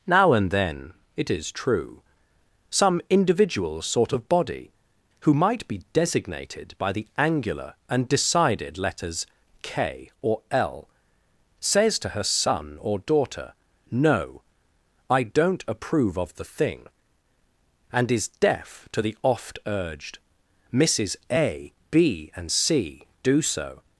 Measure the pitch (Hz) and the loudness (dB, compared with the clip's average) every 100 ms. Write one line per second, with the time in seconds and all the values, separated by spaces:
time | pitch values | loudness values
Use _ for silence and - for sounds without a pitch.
0 | - 180 185 113 95 98 92 71 67 - | 4 6 6 6 4 2 0 -2 -14 -20
1 | _ - 156 92 - - - 101 62 - | _ -8 -4 -4 -4 -6 0 0 -2 -14
2 | _ _ _ _ _ _ _ - 196 175 | _ _ _ _ _ _ _ 2 2 2
3 | - 190 185 175 208 - 82 78 - 123 | 2 2 4 4 2 2 -4 -4 -2 0
4 | 117 131 - 175 160 65 64 _ _ _ | 2 0 0 0 0 -8 -12 _ _ _
5 | _ _ - 143 185 240 - 101 - 156 | _ _ 2 4 2 0 -6 -10 -2 0
6 | 170 127 92 73 71 76 78 - 95 98 | 2 -2 -4 -10 -10 -14 -16 -6 -4 -4
7 | 107 - 156 160 107 73 67 - _ 127 | -6 0 0 0 -2 -6 -10 -16 _ -2
8 | 123 139 - 175 156 92 71 82 95 - | 0 0 2 2 2 0 -6 -4 -6 -4
9 | 87 82 - _ _ _ - - 95 65 | -8 -8 -10 _ _ _ -10 -4 -4 -6
10 | 67 _ 117 110 _ 135 90 65 - _ | -18 _ -2 -2 _ -2 -2 -6 -18 _
11 | _ _ _ _ _ _ - 202 220 - | _ _ _ _ _ _ 0 2 2 0
12 | 101 104 98 - - 101 73 73 107 104 | -6 -4 -2 0 0 -2 -4 -8 -4 -4
13 | - 156 131 - 62 _ _ _ _ 117 | 2 2 2 -6 -14 _ _ _ _ 0
14 | 156 120 65 67 _ _ _ _ _ _ | 2 2 -2 -12 _ _ _ _ _ _
15 | _ 131 110 151 175 185 - 107 - 160 | _ 0 2 2 2 0 -6 -8 -2 2
16 | 110 87 90 - 95 - 143 69 - _ | 2 0 -6 -8 -16 -2 -2 -2 -18 _
17 | _ _ _ _ _ _ _ _ _ 123 | _ _ _ _ _ _ _ _ _ -2
18 | 120 120 - _ 202 82 - - - - | 2 0 -2 _ 2 2 -6 -20 -8 -4
19 | 110 - 131 117 - - - 101 85 78 | -4 0 0 0 -4 -10 -6 -4 -4 -8
20 | - - _ _ _ _ _ 123 156 - | -14 -18 _ _ _ _ _ 0 2 2
21 | 98 - _ 160 139 73 71 _ _ 156 | -4 -6 _ -2 0 -4 -14 _ _ 2
22 | 170 85 76 - 82 - - 156 82 67 | 4 0 -10 -12 -4 -2 0 0 -2 -10
23 | - _ 127 143 - - 69 67 _ | -20 _ 2 2 2 -6 -8 -14 _